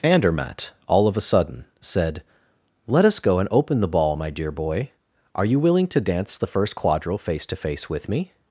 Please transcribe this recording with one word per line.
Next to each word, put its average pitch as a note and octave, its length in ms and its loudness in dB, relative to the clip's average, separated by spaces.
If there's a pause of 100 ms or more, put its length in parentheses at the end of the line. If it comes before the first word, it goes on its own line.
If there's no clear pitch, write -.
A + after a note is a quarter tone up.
Andermatt, F#2 680 0 (160)
all G2+ 200 4
of G2+ 80 0
a G#2+ 60 0
sudden, D2 440 0 (140)
said: D#2+ 440 -4 (640)
"Let D3+ 180 4
us G#3+ 140 2
go F#2+ 180 2
and F#2+ 140 0
open A#2+ 300 0
the F#2+ 60 2
ball, D#2 280 2
my D#2 160 -6
dear D#2 200 -6
boy. D#2+ 400 -4 (440)
Are G2 100 0
you B2 140 2
willing E3+ 280 2
to D#3 140 0
dance F#2+ 380 -2
the - 80 -2
first G2+ 260 -2
quadrille E2 460 -2
face D#2 280 -4
to - 80 -6
face D2+ 320 -6
with D#2 220 -6
me?" D3 220 -4 (180)